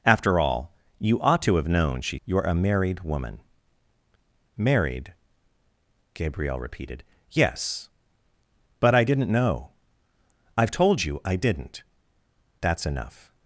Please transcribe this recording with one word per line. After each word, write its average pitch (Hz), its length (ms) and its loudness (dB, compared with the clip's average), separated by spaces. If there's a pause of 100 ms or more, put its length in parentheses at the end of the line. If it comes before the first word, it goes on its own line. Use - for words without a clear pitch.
"After 104 340 4
all, 67 320 -2 (280)
you 110 220 2
ought 160 220 2
to 98 120 4
have 78 120 0
known," 80 340 0
she. - 240 -8
"You're 92 160 0
a 85 120 -2
married 92 460 0
woman." 67 400 -6 (1160)
"Married..." 98 580 0 (1000)
Gabrielle 71 460 -4
repeated. 62 440 -12 (260)
"Yes... - 580 -2 (920)
but 120 140 4
I 123 100 6
didn't 131 260 0
know. 107 400 0 (880)
I've 117 120 2
told 180 340 2
you 71 200 -6
I 92 120 -2
didn't. 78 460 -4 (760)
That's 85 240 -2
enough." 69 480 -8 (140)